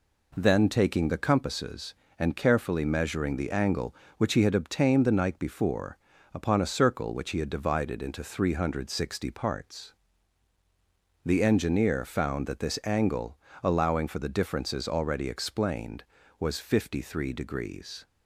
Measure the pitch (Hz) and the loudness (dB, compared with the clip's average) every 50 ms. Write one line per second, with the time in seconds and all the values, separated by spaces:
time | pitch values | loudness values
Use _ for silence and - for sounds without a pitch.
0 | _ _ _ _ _ _ - 95 90 107 95 101 107 101 - 120 101 85 - 90 | _ _ _ _ _ _ -8 2 4 6 6 8 6 4 6 4 2 4 4 2
1 | 82 76 80 80 - - 143 131 - 71 - - - - 71 - - - - _ | 2 2 0 -2 2 2 2 2 2 -2 -6 -6 -8 -10 -10 -12 -14 -16 -16 _
2 | _ _ _ _ 85 85 78 - - 127 120 117 - - 87 82 76 76 78 80 | _ _ _ _ 0 0 0 2 4 4 4 4 2 0 -2 0 0 0 2 0
3 | 82 78 - 80 73 71 69 65 69 - - 101 101 98 87 - 60 - - - | 0 0 -2 -2 -2 -2 -2 -2 -4 -2 0 0 2 2 2 0 -2 -6 -8 -14
4 | - - _ _ 110 107 - 120 104 104 92 98 78 - - - 143 131 131 135 | -20 -20 _ _ 0 2 4 4 4 4 4 0 -2 -2 0 2 4 6 6 6
5 | 127 123 113 95 90 92 92 _ - 76 - - 117 85 62 - 50 50 - _ | 6 4 4 4 2 0 -2 _ -8 -8 -2 -2 -2 0 0 -2 -6 -10 -12 _
6 | _ _ _ _ _ _ - 95 - 113 107 101 90 - - - 135 123 123 - | _ _ _ _ _ _ -14 -6 0 2 2 2 2 0 2 4 4 4 4 0
7 | 55 57 58 65 - - - 82 78 69 - 73 71 82 76 78 73 73 64 55 | -6 -6 -4 -6 -6 -4 -2 -4 -2 -2 -4 -2 0 0 0 0 -2 -4 -6 -6
8 | 65 67 - - 76 - - - 98 90 80 80 90 78 - 69 65 - - - | -8 -8 -8 -10 -12 -10 -2 0 0 2 2 0 0 -2 -2 -4 -6 -6 -4 -6
9 | 85 - - - - 65 - - - 110 69 52 - _ - - - - _ _ | -4 -6 -6 -8 -8 -8 -6 -4 -4 -4 -4 -4 -10 _ -18 -18 -18 -18 _ _
10 | _ _ _ _ _ _ _ _ _ _ _ _ _ _ _ _ _ _ _ _ | _ _ _ _ _ _ _ _ _ _ _ _ _ _ _ _ _ _ _ _
11 | _ _ _ _ _ 85 92 87 98 110 110 95 85 82 85 101 113 104 73 65 | _ _ _ _ _ 2 2 4 4 4 4 4 4 2 2 2 2 2 2 0
12 | 62 - - 95 80 71 69 71 69 69 65 - - 76 - - - 107 107 107 | -4 -4 -2 -2 -2 0 -2 -4 -4 -6 -6 -6 -4 -6 -6 -6 -4 -2 0 2
13 | 110 95 73 62 57 57 - _ _ - - - - 95 85 85 82 82 82 80 | 2 2 0 -2 -6 -8 -14 _ _ -20 -16 -2 0 0 2 2 2 2 2 0
14 | 80 73 - 80 69 71 69 101 92 - - 73 - - - 67 64 - - 82 | 0 -2 -4 -6 -6 -2 -2 -2 -2 0 -2 -4 -4 -4 -6 -6 -4 -2 -2 -2
15 | 78 78 73 65 67 64 - - - - _ - 107 98 78 57 57 55 55 - | 0 -2 -2 -2 -4 -6 -6 -6 -10 -6 _ -2 0 0 -2 -4 -6 -10 -12 -14
16 | - _ _ _ _ _ _ _ 82 80 71 - - - 123 110 - - - 69 | -16 _ _ _ _ _ _ _ -4 -4 -4 -6 -2 0 0 0 0 0 -6 -6
17 | 67 - - 80 71 67 64 - 67 - - 65 57 50 50 50 - - - - | -6 -4 -4 -4 -4 -4 -4 -6 -8 -6 -6 -6 -6 -6 -10 -14 -14 -16 -16 -18
18 | - _ _ _ _ | -18 _ _ _ _